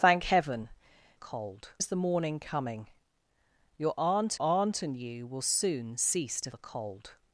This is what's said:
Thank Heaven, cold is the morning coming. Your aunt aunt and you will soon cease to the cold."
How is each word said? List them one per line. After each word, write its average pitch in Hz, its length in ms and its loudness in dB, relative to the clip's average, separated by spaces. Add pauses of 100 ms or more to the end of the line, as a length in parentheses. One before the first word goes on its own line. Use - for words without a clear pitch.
Thank 175 220 8
Heaven, 143 460 2 (460)
cold 104 600 -10
is - 120 -4
the 185 140 0
morning 170 360 0
coming. 117 500 -6 (880)
Your 156 180 0
aunt 202 440 2
aunt 190 460 2
and 151 120 -4
you 120 320 -8
will 131 140 -6
soon 123 560 0
cease - 460 -2
to 131 100 -8
the - 80 -14
cold." 104 580 -10 (180)